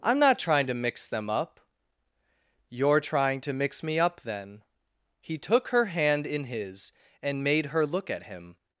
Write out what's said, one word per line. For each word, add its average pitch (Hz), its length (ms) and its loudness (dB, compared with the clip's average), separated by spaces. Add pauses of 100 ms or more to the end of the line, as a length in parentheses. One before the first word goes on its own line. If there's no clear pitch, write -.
"I'm 262 160 2
not 277 200 6
trying 143 280 2
to 127 60 -2
mix 120 340 -2
them 107 220 -2
up." 123 300 -2 (1080)
"You're 139 300 4
trying 135 420 0
to 139 120 -6
mix 139 300 -2
me 156 160 -2
up 175 220 0
then." 104 420 -8 (560)
He 160 180 -6
took 240 300 0
her 240 180 2
hand 151 400 0
in 147 200 -4
his 104 460 -6 (300)
and 143 220 -2
made 147 240 2
her 156 180 0
look 180 240 -4
at 90 140 -6
him. 87 340 -14 (240)